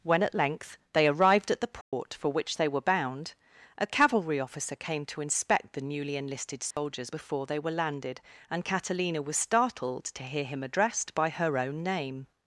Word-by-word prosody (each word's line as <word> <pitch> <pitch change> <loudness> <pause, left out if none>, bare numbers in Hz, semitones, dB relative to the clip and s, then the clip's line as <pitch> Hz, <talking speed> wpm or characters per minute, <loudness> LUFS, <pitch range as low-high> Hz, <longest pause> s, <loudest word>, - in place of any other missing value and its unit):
When 170 +2 +4
at - - +1
length 145 +1 -1
they 155 -2 +7
arrived 190 +7 +6
at - - 0
the 240 - 0
port - - -8
for - - -1
which 460 - -1
they 160 - +3
were 140 -1 -1
bound, 155 -4 0 0.4
a - - +1
cavalry 215 - +4
officer 140 +2 -5
came 155 -2 -4
to 150 - -7
inspect 150 -1 +2
the 140 -2 -6
newly 145 0 -4
enlisted 140 0 -6
soldiers 145 -4 -4
before 145 -3 -5
they 150 0 -2
were 165 +2 -3
landed, 145 -6 -3 0.3
and 170 +3 -3
Catalina 180 -4 -1
was 150 +2 -1
startled 225 - +2
to 135 - -7
hear 145 +2 -3
him 135 0 -7
addressed 195 - +1
by 160 0 +2
her 160 -4 0
own 140 +6 -3
name. 135 -8 -3
150 Hz, 190 wpm, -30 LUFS, 140-170 Hz, 0.4 s, they